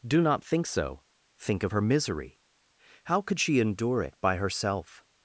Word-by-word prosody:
"Do 155 +8 +5
not 150 -4 +3
think 165 +1 0
so; 65 -3 -3 0.3
think 105 -4 -2
of - - -2
her 105 -1 +1
misery. 135 +8 0 0.6
How 180 +4 +2
could 200 -3 -3
she 150 -6 +4
endure 115 +3 0
it - - -7
by 95 -1 +3
herself?" 100 0 -3
115 Hz, 170 wpm, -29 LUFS, 100-155 Hz, 0.6 s, Do